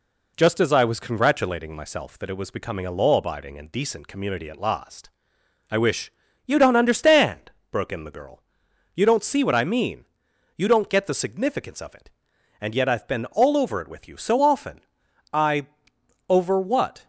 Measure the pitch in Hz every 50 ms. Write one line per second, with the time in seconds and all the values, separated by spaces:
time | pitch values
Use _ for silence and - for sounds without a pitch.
0 | _ _ _ _ _ _ _ - 160 165 - - 180 135 147 135 120 113 117 -
1 | - - 120 104 117 143 147 - - 92 87 82 78 80 80 76 76 - - 87
2 | 71 - - _ 107 90 95 95 98 - _ 110 - 123 107 95 90 90 90 90
3 | 110 147 143 104 - 87 76 73 - 69 69 73 73 80 - 120 147 - - 80
4 | 73 - - 98 98 101 95 85 80 76 76 76 95 110 101 76 - - - -
5 | - _ _ _ _ _ _ _ _ _ _ _ _ _ 107 110 117 113 98 -
6 | - - _ _ _ _ _ _ _ - 269 302 277 262 240 233 240 240 233 -
7 | - 311 311 294 226 127 85 - _ - _ _ _ _ - 104 92 - 98 82
8 | 78 76 76 76 71 67 - _ _ _ _ _ _ _ _ _ _ _ _ 170
9 | 190 226 233 214 - - - 285 277 175 123 117 120 165 220 254 208 113 76 64
10 | - _ _ _ _ _ _ _ _ _ _ - 175 226 233 220 202 - - 196
11 | 196 - 143 - - 117 107 156 240 285 - 127 - 117 - - 82 73 - -
12 | _ - _ _ _ _ _ _ _ _ _ _ 104 107 110 127 131 131 123 113
13 | _ - 135 117 117 - - 202 247 285 294 294 269 196 113 92 80 76 78 76
14 | - - 71 - - - 226 262 285 294 277 - - - - _ _ _ _ _
15 | _ _ _ _ _ _ - 156 156 151 147 147 143 _ _ _ _ _ _ _
16 | _ _ _ _ _ - 185 180 175 175 190 190 190 185 240 262 147 - - -
17 | _